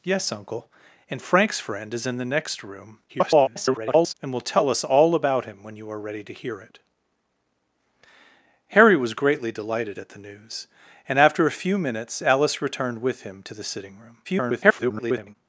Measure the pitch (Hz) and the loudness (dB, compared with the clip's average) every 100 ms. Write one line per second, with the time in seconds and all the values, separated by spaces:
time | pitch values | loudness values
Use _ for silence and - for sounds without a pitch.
0 | 180 190 - 104 98 113 - _ _ _ | -2 -2 -2 -8 -8 -10 -10 _ _ _
1 | _ 131 - 180 208 - - 101 107 117 | _ -12 2 4 4 -2 -8 -8 -6 -6
2 | 123 123 123 147 - - 104 98 98 113 | -4 -4 -2 -4 -4 -12 -12 -16 -18 -20
3 | _ - - 156 131 120 - 131 113 151 | _ -4 4 4 4 0 -4 -2 2 2
4 | 170 - 147 123 - 190 147 117 143 139 | 2 -4 -6 -6 0 2 2 0 2 6
5 | 165 165 143 131 113 98 104 107 107 107 | 6 4 2 0 -2 -16 -16 -14 -10 -8
6 | 107 107 98 101 131 101 110 - _ _ | -8 -8 -10 -10 -10 -10 -14 -20 _ _
7 | _ _ _ _ _ _ _ _ _ _ | _ _ _ _ _ _ _ _ _ _
8 | _ _ _ _ _ _ _ 196 226 165 | _ _ _ _ _ _ _ 6 8 6
9 | 120 110 143 147 117 107 107 113 110 95 | 0 0 0 2 -2 -6 -4 -4 -4 -8
10 | 101 104 101 104 110 - - _ - - | -14 -18 -18 -20 -16 -16 -16 _ -20 -20
11 | - 135 151 - 156 - 180 196 147 110 | -2 6 6 6 0 0 -2 0 -2 -4
12 | 120 - 160 135 147 - 139 - 131 117 | -8 -2 2 4 4 0 -6 -4 -4 -2
13 | 127 120 107 95 - 107 101 107 98 98 | -4 -4 -10 -14 -16 -12 -10 -10 -12 -18
14 | 117 117 - 185 123 120 202 - 120 104 | -20 _ -4 -2 0 0 0 0 -4 -4
15 | 120 123 101 - | -4 -4 -6 -20